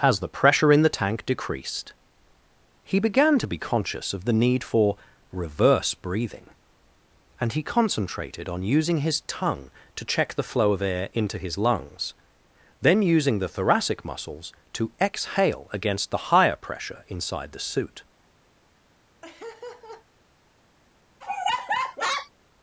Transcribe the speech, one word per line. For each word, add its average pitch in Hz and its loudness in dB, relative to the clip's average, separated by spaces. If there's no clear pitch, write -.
As 135 4
the 92 -4
pressure 147 4
in 151 8
the 156 4
tank - -2
decreased, - -6
he 185 0
began 262 4
to - 2
be 87 -6
conscious - -2
of 90 -8
the 117 4
need 123 4
for 104 2
"reverse 92 2
breathing" 101 -6
and 120 0
he 151 -2
concentrated 90 -2
on 90 -4
using 156 2
his 147 -2
tongue 123 -4
to - -10
check - -2
the - -4
flow 107 2
of 95 -2
air 95 -2
into 107 -2
his 85 -6
lungs, 101 -2
then 185 4
using 151 2
the 95 -2
thoracic 110 0
muscles 76 -10
to 113 -2
exhale 180 0
against 101 -2
the - -4
higher 170 6
pressure - -12
inside 82 -8
the 67 -14
suit. - -6